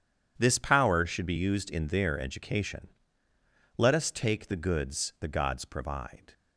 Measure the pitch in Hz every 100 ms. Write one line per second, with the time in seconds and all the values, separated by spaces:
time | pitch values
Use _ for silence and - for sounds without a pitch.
0 | _ _ _ - 143 - - 139 123 85
1 | 85 - 87 85 95 101 - 82 78 95
2 | 92 71 67 - - 107 98 - - _
3 | _ _ _ _ _ _ _ - 120 156
4 | - - 113 107 - 92 87 80 67 71
5 | - _ 80 78 67 65 - - 67 69
6 | 58 - - _ _